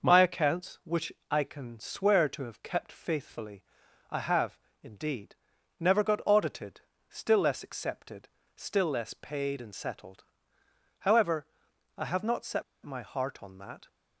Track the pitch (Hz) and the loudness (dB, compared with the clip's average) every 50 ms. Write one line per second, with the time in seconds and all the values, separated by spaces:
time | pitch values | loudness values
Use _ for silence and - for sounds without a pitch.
0 | - 131 175 180 185 180 - - 160 143 160 180 - - - _ _ 131 165 165 | 6 8 8 8 8 6 2 0 2 2 2 0 -6 -12 -18 _ _ -2 -2 -2
1 | - - - _ _ _ 151 151 147 143 - 151 131 120 117 113 - - - - | -2 -4 -12 _ _ _ 0 0 0 -2 -6 -10 -10 -10 -12 -12 -12 -12 -8 0
2 | 190 208 208 185 160 139 - - 135 120 110 _ - - - 175 - - - - | 2 4 6 6 4 2 0 -6 -8 -8 -10 _ -12 -4 -4 -4 -4 -4 -20 -10
3 | - - 165 147 - - - - 110 107 104 98 _ _ _ _ _ _ _ _ | -4 -2 -2 -2 -4 -8 -10 -10 -10 -10 -12 -16 _ _ _ _ _ _ _ _
4 | _ _ - 143 - - 180 160 123 107 - _ _ _ _ _ - 127 107 95 | _ _ -6 -6 0 2 2 2 2 0 -4 _ _ _ _ _ -18 -16 -10 -4
5 | 156 156 147 110 101 _ - _ _ _ _ _ _ _ _ _ 165 175 190 202 | -4 -4 -2 -4 -8 _ -20 _ _ _ _ _ _ _ _ _ 2 4 4 4
6 | 202 214 214 202 - 190 202 214 170 160 - - 113 101 _ - _ _ _ _ | 4 2 0 0 2 4 4 4 4 2 -6 -6 -12 -12 _ -18 _ _ _ _
7 | _ _ - - - - 220 208 170 147 127 - - - - - - 147 - _ | _ _ -16 -10 2 4 4 4 4 2 0 -2 -10 -12 -12 -4 -4 -4 -6 _
8 | - - 110 98 - _ _ _ _ _ _ - - - - 202 185 160 139 120 | -12 -14 -14 -14 -14 _ _ _ _ _ _ -16 -14 -2 0 0 2 2 0 -2
9 | 110 - - _ - - 151 143 143 139 139 135 120 107 101 - - 135 107 - | -2 -4 -10 _ -10 -8 -4 -2 -2 -2 -4 -4 -8 -12 -12 -6 -6 -6 -6 -6
10 | - 95 98 - _ _ _ _ _ _ _ _ _ _ _ _ _ _ _ _ | -14 -18 -18 -20 _ _ _ _ _ _ _ _ _ _ _ _ _ _ _ _
11 | - 190 220 233 202 170 165 151 - _ _ _ _ _ _ _ _ _ _ - | 2 4 4 4 4 4 0 -2 -2 _ _ _ _ _ _ _ _ _ _ -8
12 | 151 127 160 185 202 220 240 - - - - 196 - _ _ _ - 147 139 123 | -6 -4 -2 -2 0 -2 -2 -2 -4 -4 -6 -6 -6 _ _ _ -12 -10 -8 -8
13 | 110 - - 135 131 135 - - - 95 95 95 98 110 135 - - _ _ _ | -10 -6 -4 -2 -2 -2 -4 -10 -14 -14 -14 -14 -14 -14 -14 -16 -18 _ _ _
14 | _ _ _ _ | _ _ _ _